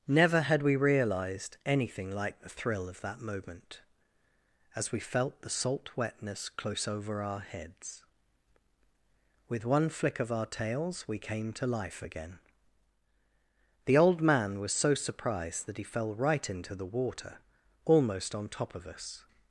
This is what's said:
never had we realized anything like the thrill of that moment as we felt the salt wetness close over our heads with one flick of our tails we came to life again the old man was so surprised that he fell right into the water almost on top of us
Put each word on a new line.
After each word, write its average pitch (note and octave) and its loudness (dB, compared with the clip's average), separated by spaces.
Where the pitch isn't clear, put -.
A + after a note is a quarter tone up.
never D#3+ 6
had D3 2
we C#3+ 6
realized A2 2
anything A#2 0
like G2+ -4
the - -16
thrill G2 -4
of F2+ -14
that G#2 -6
moment G2 -10
as A2 -2
we A#2 -2
felt - -2
the B2 -10
salt - -2
wetness G#2+ -6
close - -6
over G#2 -4
our G2+ -4
heads - -12
with A2+ -4
one D3 4
flick - -2
of A#2 0
our A2+ 0
tails C#3 -4
we A2 -4
came A2 -4
to C3 -2
life A2 -4
again E2+ -10
the C3 8
old E3+ 8
man A2+ 4
was G2+ -2
so D3 4
surprised F2 -4
that G#2 -8
he G#2+ -6
fell A2 -4
right C#3 0
into F#2 -6
the F#2 -6
water A#2 -4
almost B2 4
on G#2+ -6
top - -6
of E2+ -10
us - -14